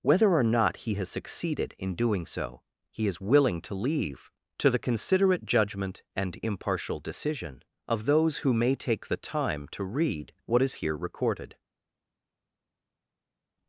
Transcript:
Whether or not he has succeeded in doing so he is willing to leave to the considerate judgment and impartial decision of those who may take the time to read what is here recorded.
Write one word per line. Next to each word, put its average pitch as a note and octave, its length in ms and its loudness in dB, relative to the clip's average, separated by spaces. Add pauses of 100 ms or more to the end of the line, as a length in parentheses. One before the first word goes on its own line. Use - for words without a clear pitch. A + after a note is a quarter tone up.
Whether F#3 280 4
or D3+ 120 4
not A2+ 340 2
he G#2+ 180 -4
has F#2+ 140 -2
succeeded - 680 -2
in F#2+ 160 -4
doing G2+ 320 0
so B1+ 360 -6 (320)
he A2 140 0
is F#2 140 -2
willing G#2 400 4
to - 140 -6
leave G2+ 560 -4 (260)
to C#3+ 120 4
the A#2 100 2
considerate F3+ 680 0
judgment G2 580 -2 (120)
and F#2+ 260 -4
impartial F#2+ 580 -4
decision D#2+ 640 -6 (240)
of A2 200 -2
those D#3 300 4
who C3+ 140 2
may A#2+ 240 2
take - 320 -2
the F#2 100 -2
time F2 540 -4
to - 120 -6
read G2 500 -4 (120)
what A#2 160 4
is C3 200 0
here D#2 160 0
recorded. F2 580 -4 (2250)